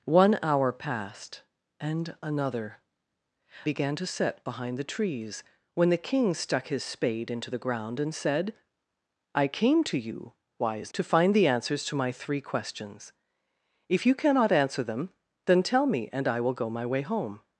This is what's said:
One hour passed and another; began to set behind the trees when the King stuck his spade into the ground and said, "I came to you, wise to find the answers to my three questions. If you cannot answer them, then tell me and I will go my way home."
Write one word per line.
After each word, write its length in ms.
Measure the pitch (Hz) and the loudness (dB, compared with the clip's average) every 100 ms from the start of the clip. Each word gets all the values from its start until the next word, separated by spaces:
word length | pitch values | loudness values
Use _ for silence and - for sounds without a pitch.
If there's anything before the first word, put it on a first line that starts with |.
One 340 | - 170 196 214 | 4 6 6 4
hour 300 | 160 143 131 | 2 2 2
passed 680 | 123 151 120 98 101 - - _ _ _ _ | -2 -6 -6 -6 -12 -18 -18 _ _ _ _
and 360 | 151 160 165 - | -4 -4 -6 -8
another; 540 | 156 147 139 117 110 - _ _ _ _ _ _ _ - | -4 -2 -2 -2 -6 -12 _ _ _ _ _ _ _ -8
began 320 | 151 147 139 | -6 -2 -2
to 120 | 147 185 | -2 -6
set 360 | - 170 - | -2 -2 -2
behind 340 | - 120 123 123 | -10 -8 -6 -6
the 200 | 143 - | -6 -2
trees 480 | 208 127 110 - - _ _ | -2 -2 -8 -12 -18 _ _
when 140 | - 175 | 2 2
the 160 | 175 | 2
King 280 | - 269 233 | 0 2 2
stuck 340 | 160 - 135 - | 0 -2 -4 -2
his 160 | 131 | -6
spade 480 | - - 135 113 117 | -6 -2 -2 -2 -6
into 180 | 120 113 | -6 -6
the 120 | 120 | -6
ground 400 | 127 120 110 120 | -4 -4 -4 -4
and 120 | 147 | -4
said, 400 | 156 156 143 190 - _ _ _ _ _ _ _ | -2 0 0 -2 -8 _ _ _ _ _ _ _
"I 140 | - 143 | 0 0
came 380 | - 226 330 | 2 4 4
to 120 | 302 151 | 2 -2
you, 360 | 113 - 117 _ _ _ | -4 -10 -12 _ _ _
wise 320 | 117 110 - | -4 -4 -6
to 100 | - | -6
find 320 | 175 165 180 208 | 2 4 6 6
the 100 | 165 | 6
answers 380 | 123 - 147 - | 4 0 -4 -2
to 100 | 147 | -2
my 140 | 127 | -2
three 300 | 120 - 143 | -4 -6 -6
questions. 720 | - 123 107 - 104 104 - _ _ _ _ _ _ _ _ | -2 -6 -6 -10 -12 -12 -20 _ _ _ _ _ _ _ _
If 160 | 180 247 | 2 2
you 80 | |
cannot 360 | 262 302 269 214 | 4 4 4 4
answer 320 | 165 139 - | 4 2 -2
them, 280 | 117 113 180 _ _ _ | -4 -4 -6 _ _ _
then 180 | - 180 | 4 4
tell 240 | 180 254 285 | 4 2 2
me 220 | 143 - | 0 -2
and 160 | 131 131 | -2 -2
I 140 | 117 | 0
will 140 | 120 | 0
go 160 | 127 117 | -2 -4
my 160 | 117 120 | -4 -2
way 160 | 131 | -4
home." 400 | 139 220 120 101 _ | -2 -4 -4 -10 _